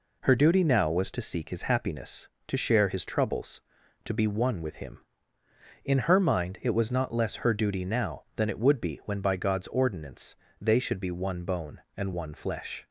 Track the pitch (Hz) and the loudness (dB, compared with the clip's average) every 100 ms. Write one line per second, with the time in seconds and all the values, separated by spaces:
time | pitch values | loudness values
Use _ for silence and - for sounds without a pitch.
0 | _ _ - 127 151 185 165 113 78 85 | _ _ 2 6 6 6 4 4 4 2
1 | 95 - - 87 - 87 - 123 98 73 | 0 -4 -4 -6 -4 -8 -2 -2 -2 -6
2 | - - - _ - 135 - 110 98 92 | -10 -14 -16 _ -6 -4 2 4 4 0
3 | - - 120 65 - - _ _ _ _ | -4 -2 0 -2 -6 -14 _ _ _ _
4 | - 110 107 104 127 95 78 - 64 55 | -6 0 0 2 0 -2 -6 -8 -12 -12
5 | _ _ _ _ _ _ - - - 139 | _ _ _ _ _ _ -20 -12 0 0
6 | 135 190 175 101 90 92 127 107 110 123 | 4 4 4 2 0 -4 0 0 2 0
7 | 131 117 110 - 123 107 104 95 92 120 | 0 0 -2 0 0 2 0 0 -2 -2
8 | 95 71 _ - 110 73 135 139 82 73 | -2 -6 _ -2 -2 2 2 2 -2 -4
9 | - 101 95 95 101 95 - 127 131 92 | -4 -2 0 0 0 0 -2 0 0 -2
10 | 73 - - - _ _ 107 120 - 95 | -10 -12 -14 -14 _ _ 2 2 2 -2
11 | 92 87 92 90 87 90 78 - _ - | -2 -2 -2 -2 -4 -4 -4 -12 _ -6
12 | 98 87 78 76 98 85 - - - | -4 -4 -6 -6 -4 -4 -8 -12 -12